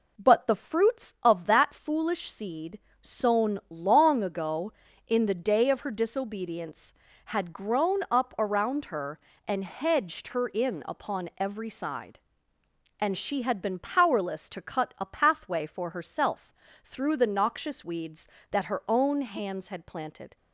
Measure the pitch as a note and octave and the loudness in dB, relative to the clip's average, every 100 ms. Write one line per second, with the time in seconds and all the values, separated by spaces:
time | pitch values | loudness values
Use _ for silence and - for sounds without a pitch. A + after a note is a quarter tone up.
0 | _ - G3+ - - G#3+ - D#4+ G#4 - | _ 2 6 6 6 -2 0 4 4 4
1 | - - A#3+ F#3+ F3 A3+ C#4+ - - D#4 | -10 0 2 2 4 4 4 -2 -4 -2
2 | D#4+ E4+ - - G#3 D#3+ E3 G3+ _ _ | 0 -2 -6 -8 -8 -8 -10 -14 _ _
3 | - - B3 A#3 G#3+ G3+ _ E3 F3+ B3+ | -10 0 2 4 2 -2 _ -6 4 6
4 | D#4+ C4+ F#3+ E3 D#3 D#3 G3+ _ _ _ | 6 4 -2 -4 -4 -4 -6 _ _ _
5 | _ A3+ A3 F3+ F#3+ G#3+ C4 C4+ C#4+ G#3 | _ 2 2 0 2 4 4 2 -2 -2
6 | A3+ C4+ A#3+ G#3 F3 E3+ E3 - - - | -2 -2 -6 -6 -6 -6 -8 -10 -14 -16
7 | _ - - A3 F3+ D#3+ G3 B3 E4+ G4 | _ -20 -6 -6 -6 -8 -2 0 2 0
8 | - A#3+ B3 - G#3+ G3+ A3 C#4+ - D#3 | 2 0 0 -4 0 0 0 -4 -6 -6
9 | C#3 D#3 _ _ - G3 F#3+ - D#4 D#4+ | -6 -10 _ _ -4 -4 -4 -4 0 0
10 | F3+ - - B3 B3 G#3+ B3+ E3+ - - | -2 -12 -6 -4 -2 0 -2 -2 -8 -10
11 | - G3 F3 _ G3 G#3 A3+ - E3 C3 | -6 -6 -6 _ -6 -4 -8 -6 -6 -6
12 | F#2 - _ _ _ _ _ _ _ _ | -10 -20 _ _ _ _ _ _ _ _
13 | G#3 F#3+ - C#4+ A#3+ G#3+ F#3+ F#3 - - | -2 -2 -4 -2 -2 -2 -4 -6 -2 4
14 | F4 A#3+ F3 D#3+ - G3 - - A#3+ - | 4 4 0 -6 -8 -12 -6 -4 -4 -4
15 | G3 - - G#3+ - E3+ D#3 - F3 F3 | -10 2 2 2 -4 -4 -4 -6 -6 -6
16 | - - C4 F#3+ _ _ - - _ - | -6 0 0 -2 _ _ -20 -20 _ -4
17 | C#4+ D4+ A#3 G3 G#3+ - D#4 - E3+ E3+ | -2 2 2 2 0 -2 -8 -8 -6 -6
18 | D#3+ D#3 - - _ G3+ F#3 G3+ - A3+ | -8 -12 -16 -18 _ -4 -2 -4 0 2
19 | C#4 C#4+ A#3+ G3 G3+ F#3+ - F3+ - E3+ | 2 0 -4 -6 -6 -6 -8 -12 -10 -10
20 | D#3 - C3+ _ _ | -10 -12 -18 _ _